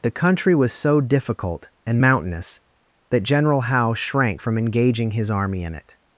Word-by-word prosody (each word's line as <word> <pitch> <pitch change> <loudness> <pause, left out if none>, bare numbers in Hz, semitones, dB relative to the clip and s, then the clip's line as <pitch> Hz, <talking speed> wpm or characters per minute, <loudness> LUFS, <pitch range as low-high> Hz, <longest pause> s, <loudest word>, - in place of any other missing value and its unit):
The 120 - -1
country 180 - +2
was 130 -6 +2
so 150 0 +2
difficult 120 - -3 0.2
and 115 +2 +1
mountainous 95 -10 +1 0.5
that 125 -1 0
General 145 0 +2
Howe 120 -2 +1
shrank 120 -2 -1
from 115 -1 -3
engaging 115 0 0
his 110 -1 -3
army 100 -3 -3
in 80 -1 -9
it. 70 - -19
120 Hz, 165 wpm, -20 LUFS, 110-135 Hz, 0.5 s, country